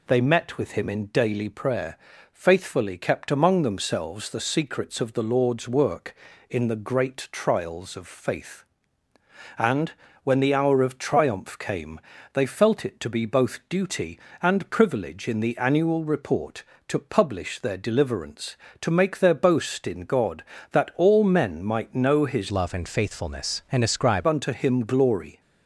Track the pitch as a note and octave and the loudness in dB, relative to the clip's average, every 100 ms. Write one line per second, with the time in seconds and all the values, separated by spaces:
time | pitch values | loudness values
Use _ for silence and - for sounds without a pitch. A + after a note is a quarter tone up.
0 | - B2 B2+ E3+ - - G#2 - A2 G#2 | 2 2 4 2 0 -8 -4 -4 -4 -6
1 | G2+ C#3 A2 G#2 G#2 - C#3 A2 E2 - | 0 2 2 0 -6 -4 -4 -2 -6 -12
2 | - - - _ - F#3 - C#3+ G#2 F2+ | -20 -20 -20 _ 4 4 2 -4 -2 -4
3 | - C#3 - C#3+ E3+ F#3+ C3+ G2 - G#2 | -2 -2 0 2 4 4 0 -2 -4 -4
4 | D#2+ G2+ - A2+ - - D3 - - - | -4 -10 -10 -8 -4 -4 -4 -6 -6 -6
5 | A#2+ A#2 A2 B2+ B2 A#2 A#2+ C3 B2+ E2 | -4 -4 0 2 0 -2 -2 0 0 -2
6 | - - - - _ A#2+ A#2 A2 G#2 B2+ | -12 -20 -20 -20 _ -2 -2 -2 -2 -2
7 | C3 - - - - A2 E2+ E2+ F#2+ F#2+ | -2 -6 -14 -6 -2 0 -2 -10 -12 -14
8 | F2 - - F2 - - _ _ _ _ | -16 -8 -6 -6 -10 -20 _ _ _ _
9 | _ _ _ - - - A2+ C3+ D#3+ - | _ _ _ -20 -18 -2 2 2 -2 -6
10 | - _ - C3 C#3 C#3 C#3+ C3+ C3 C3 | -20 _ 0 2 4 4 4 4 2 -2
11 | - D3+ D3 F#2+ - - - F#2+ D#2 E2 | 0 4 4 0 -8 -10 -6 -6 -8 -14
12 | - - - C3+ C3 - G#3+ G#3+ - _ | -18 -20 -6 -2 -2 2 2 2 -6 _
13 | B2 A2+ A2+ C3 B2 - _ F3+ F#3+ - | -4 -4 0 2 0 -2 _ -4 -4 -6
14 | E2+ E2+ - - F3 G3 - - A3 A#2 | -8 -10 -20 -2 0 2 -2 2 2 2
15 | D2+ E2+ - A2 A2+ A#2 B2 D3+ E3 E3 | -6 -8 -4 0 -2 0 2 2 2 0
16 | D#3 C#3+ - A2+ C#2 - - _ - - | -2 -4 0 -2 -2 -14 -20 _ -6 -6
17 | - - E3+ F#2+ - - A2+ F#2 A#2 A#2 | 2 2 2 -2 -10 -6 -6 -4 0 2
18 | C#3 G#2+ D2 - - - - - - E3+ | 2 0 -6 -12 -14 -14 -20 -8 0 2
19 | F#3+ - F#3 D3 F3+ D#3 - - - F2 | 2 4 2 4 4 2 -2 -8 -8 -8
20 | F2+ C3 G#2 D#2+ - - - D3+ - - | -2 0 0 -4 -16 -20 0 0 0 2
21 | F3+ G#3+ G#3 F3+ A#2 D#2 G2+ A2+ - C3 | 4 6 4 4 2 -2 -2 -2 -2 0
22 | B2+ D3+ C#3 B2+ F#2+ G2 F2 F#2 E2+ - | 2 4 2 -2 -2 -2 -2 -4 -4 -2
23 | G#2 - E2+ C#2 - - _ C3 A2+ - | -2 -4 -10 -8 -8 -8 _ 0 0 2
24 | B2+ G2 D#3+ D#3 - A#2+ C#3 B2+ A2 C3 | 2 2 2 0 -4 -2 0 0 0 2
25 | C3 G2 D2+ - _ _ | 4 2 -6 -20 _ _